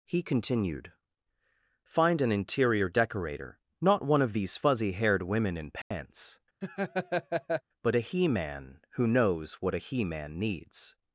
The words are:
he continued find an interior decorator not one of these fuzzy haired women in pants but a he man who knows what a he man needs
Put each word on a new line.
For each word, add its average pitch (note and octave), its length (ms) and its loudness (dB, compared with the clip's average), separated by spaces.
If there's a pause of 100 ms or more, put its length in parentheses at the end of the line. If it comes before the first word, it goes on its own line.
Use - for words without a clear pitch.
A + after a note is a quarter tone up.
he F3 180 -2
continued G#2+ 680 -2 (920)
find E3 380 2
an A#2+ 100 2
interior G#2 580 2
decorator E2 680 -2 (200)
not F#3+ 240 4
one C#3+ 180 4
of A#2 120 2
these G2+ 240 -2
fuzzy A2+ 340 2
haired G2 320 2
women G2 340 0
in D2+ 140 -8
pants - 680 -10 (1400)
but A#2 120 2
a A#2+ 60 4
he F3+ 280 0
man C#2+ 520 -4 (100)
who B2 160 0
knows G#2 480 2
what F#2 200 -2
a F2 40 -2
he A#2+ 260 -4
man D#2 340 -6
needs - 580 -6 (180)